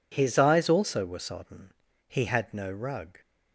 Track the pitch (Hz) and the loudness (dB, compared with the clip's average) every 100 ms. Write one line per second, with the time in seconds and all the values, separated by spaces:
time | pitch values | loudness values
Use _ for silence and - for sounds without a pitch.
0 | _ - 131 131 139 165 160 170 208 117 | _ -2 2 4 6 6 4 2 2 -4
1 | 90 90 - 90 92 92 98 _ _ _ | -6 -8 -10 -12 -12 -18 -20 _ _ _
2 | _ - 104 120 104 104 95 98 127 127 | _ -4 0 -2 -2 -8 -8 -8 -8 -10
3 | 85 - _ _ _ | -12 -20 _ _ _